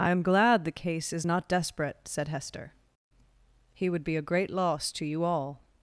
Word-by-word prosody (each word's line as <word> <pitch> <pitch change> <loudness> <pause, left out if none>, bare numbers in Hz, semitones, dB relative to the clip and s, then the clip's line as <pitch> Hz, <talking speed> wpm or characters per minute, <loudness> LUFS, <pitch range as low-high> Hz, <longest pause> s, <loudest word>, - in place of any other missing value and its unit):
"I 180 - +4
am 180 0 +3
glad 200 +2 +6
the 165 - -2
case 160 0 -4
is 170 0 -3
not 175 +2 0
desperate," 165 -5 -2
said 150 0 -4
Hester. 140 -3 -8 1.0
"He 185 - -1
would 170 -4 -3
be 160 - -1
a 155 - 0
great 175 +5 0
loss 175 -5 0
to 160 - -5
you 155 +3 -1
all." 140 -6 -2
170 Hz, 195 wpm, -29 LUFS, 155-180 Hz, 1.0 s, glad